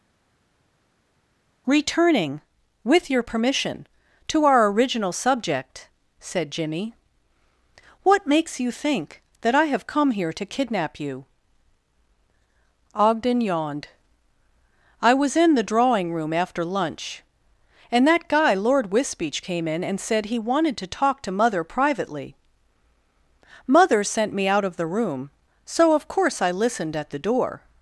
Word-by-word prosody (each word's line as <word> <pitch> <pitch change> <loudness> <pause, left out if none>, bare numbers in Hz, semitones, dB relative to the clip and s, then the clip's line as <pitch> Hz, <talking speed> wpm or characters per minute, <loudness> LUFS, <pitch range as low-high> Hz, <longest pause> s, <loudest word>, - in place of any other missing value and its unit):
"Returning, 285 - +2 0.4
with 335 +7 +3
your 250 -3 +1
permission, 235 +4 -2 0.4
to 310 -1 +2
our 255 -6 +7
original 225 -2 0
subject," 175 - -3 0.3
said 155 - -5
Jimmy, 165 +9 -6 1.1
"what 390 -2 +4
makes 305 +1 +1
you 245 -1 -2
think 235 - -4 0.2
that 230 +3 +1
I 300 +2 +6
have 260 -7 -3
come 295 -2 +2
here 185 -8 -3
to 200 +5 -8
kidnap 205 - -4
you?" 140 -3 -9 1.7
Ogden 225 +4 +2
yawned. 155 - -4 1.1
"I 235 +3 +6
was 280 0 0
in 330 -1 +6
the 230 - +2
drawing 220 -6 +1
room 160 -1 -4
after 175 0 -2
lunch, 190 +4 -5 0.7
and 245 +4 +5
that 335 +1 +3
guy 300 +1 +4
Lord 225 +2 +1
Wisbeach 275 +7 -2
came 175 -3 -5
in 160 +2 -3
and 195 -1 -4
said 220 -2 -1
he 240 +3 -3
wanted 265 +5 0
to 185 - -8
talk 275 +6 -1
to 195 - -7
mother 195 -3 +1
privately. 270 - -3 1.3
Mother 285 - +6
sent 210 +1 -1
me 195 0 0
out 200 +1 +2
of 185 -2 -5
the 170 -2 -4
room, 160 - -4 0.3
so 330 -1 +4
of 300 0 0
course 335 - 0
I 180 -1 +2
listened 180 -6 -3
at 150 0 -8
the 145 - -8
door." 230 - -2
225 Hz, 135 wpm, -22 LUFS, 180-275 Hz, 1.7 s, our